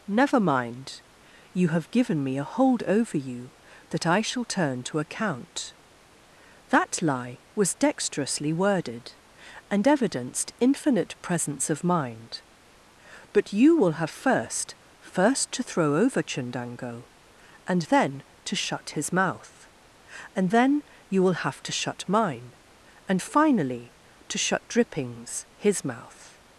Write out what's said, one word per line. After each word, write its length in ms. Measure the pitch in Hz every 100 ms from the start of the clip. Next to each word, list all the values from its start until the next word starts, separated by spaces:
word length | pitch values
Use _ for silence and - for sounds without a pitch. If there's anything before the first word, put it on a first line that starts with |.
| -
Never 320 | 208 277 269
mind, 640 | 180 135 120 120 135 - - - - - -
you 140 | 180 180
have 220 | 165 -
given 320 | 233 247 160
me 140 | 135 135
a 60 |
hold 380 | 143 - 262 247
over 340 | - 202 233 156
you 360 | 135 123 127 - - - -
that 180 | - 170
I 140 | 185
shall 240 | 220 254
turn 360 | 233 - 151 127
to 140 | 123 156
account; 800 | 151 - 220 123 - - - - - - - - - - - - -
that 340 | 285 359 -
lie 380 | 165 131 123 123 _
was 220 | - 196
dexterously 760 | - 285 - - - 131 - 147
worded, 680 | 160 196 190 131 117 - - - - - - -
and 180 | 202 233
evidenced 680 | 294 220 131 127 - - -
infinite 580 | 247 277 311 220 - -
presence 480 | - 175 - 143 -
of 140 | 156
mind; 580 | 175 180 127 113 113 - _ _ - - _ _ - - -
but 220 | 208 -
you 240 | 202 285 330
will 240 | 185 156
have 80 | 160
first 680 | - 269 190 117 - - - - -
first 520 | - - 196 269 -
to 120 | -
throw 320 | - - 151
over 280 | 147 254 190
Chundango, 840 | 151 - 123 127 120 120 127 120 - - - - - - -
and 160 | 180
then 400 | 156 277 170 139 - -
to 100 | -
shut 420 | 196 - 151 - -
his 160 | 143
mouth, 560 | 175 190 110 - - - - - - - - -
and 140 | - 185
then 340 | 226 262 294 - - -
you 120 | 190
will 220 | 185 170
have 180 | 143 -
to 100 | -
shut 320 | - 165 - -
mine, 480 | 208 208 120 123 - - - - - -
and 160 | 190
finally 680 | - 294 311 233 135 120 120 - - - -
to 80 | -
shut 280 | - - -
Drippings 760 | 233 233 - 123 120 117 - - -
his 260 | 208 196
mouth. 560 | 147 113 - - - - -